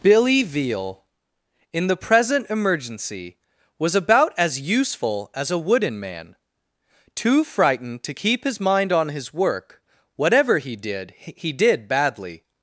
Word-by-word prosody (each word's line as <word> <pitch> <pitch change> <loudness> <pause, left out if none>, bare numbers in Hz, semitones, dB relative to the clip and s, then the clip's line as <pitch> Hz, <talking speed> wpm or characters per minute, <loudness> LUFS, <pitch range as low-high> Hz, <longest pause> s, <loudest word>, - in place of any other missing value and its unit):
Billy 235 +7 +6
Veal, 115 - -4 0.7
in 165 +2 -2
the 185 0 +2
present 230 +6 +2
emergency, 115 - -4 0.4
was 165 +3 -1
about 220 - +4
as 170 -6 +1
useful 140 - -2
as 140 +4 -4
a 175 - 0
wooden 165 - 0
man. 85 -3 -12 0.8
Too 270 +7 +3
frightened 125 - -1
to 150 - -6
keep 230 - -1
his 250 -7 -3
mind 195 -1 +2
on 160 -2 +2
his 145 -3 -9
work, 185 +4 -3 0.3
whatever 280 - +4
he 130 -5 -9
did 100 -3 -8
he 165 0 -8
did 115 -6 +2
badly. 100 - -2
160 Hz, 140 wpm, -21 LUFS, -, 0.8 s, Billy